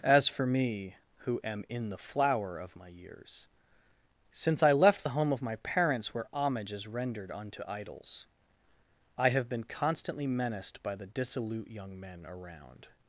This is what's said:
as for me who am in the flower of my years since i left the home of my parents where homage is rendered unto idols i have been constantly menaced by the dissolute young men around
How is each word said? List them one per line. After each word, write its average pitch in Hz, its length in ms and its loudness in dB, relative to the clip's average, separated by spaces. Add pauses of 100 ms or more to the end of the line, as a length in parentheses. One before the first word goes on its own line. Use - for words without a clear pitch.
as 139 240 8
for 131 200 0
me 117 480 2 (300)
who 123 180 2
am 104 260 -4
in 117 200 -4
the 95 80 -4
flower 117 600 0
of 90 200 -10
my 90 120 -16
years - 600 -16 (840)
since - 320 2
i 147 80 10
left 175 320 8
the - 80 -2
home 147 240 2
of 131 100 0
my 113 160 -2
parents 147 560 0
where 117 200 -4
homage 127 400 0
is 101 140 -6
rendered 110 440 -4
unto 101 360 -8
idols 98 580 -8 (920)
i 127 120 4
have 120 200 2
been 117 140 -4
constantly 151 640 -2
menaced 123 560 -2
by 101 140 -4
the 98 100 -10
dissolute 113 640 -4
young 98 280 -10
men 90 280 -12
around 85 600 -14 (200)